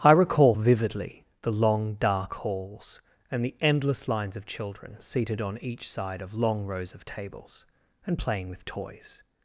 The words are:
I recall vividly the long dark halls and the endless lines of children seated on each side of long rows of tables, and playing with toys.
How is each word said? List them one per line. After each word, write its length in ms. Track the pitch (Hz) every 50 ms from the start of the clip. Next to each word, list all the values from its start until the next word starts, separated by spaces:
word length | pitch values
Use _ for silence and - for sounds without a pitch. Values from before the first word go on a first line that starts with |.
| -
I 100 | 151 156
recall 420 | 170 185 180 - 147 147 123
vividly 720 | 107 107 107 120 123 107 113 104 - 104 92 87 - - _ _ _ _
the 100 | - -
long 440 | 107 107 113 110 107 107 107 107 107
dark 400 | 104 120 107 98 95 95 - -
halls 680 | - - 110 98 95 95 98 104 104 - - - - _ _ _ _ _ _
and 120 | 127 120
the 120 | 117 131 - _
endless 440 | - 151 147 147 139 139 135 - -
lines 300 | - 117 107 104 98 95
of 80 | 110 101
children 560 | - - - 110 101 98 - - - 107 -
seated 400 | - - - 131 113 113 113 101
on 160 | 107 98 101 117
each 260 | - 127 120 - - -
side 320 | - - 98 95 95 95
of 140 | 101 92 104
long 320 | 110 117 113 110 107 101
rows 260 | 98 95 92 92 87
of 100 | - 101 -
tables, 580 | - - - 101 98 - 57 - - - - - _ _ _ _ _ _ _ _
and 140 | - 175 175
playing 320 | - - 107 98 92 92
with 160 | 92 - -
toys. 580 | - - 101 95 - 95 - - - - - _ _ _ _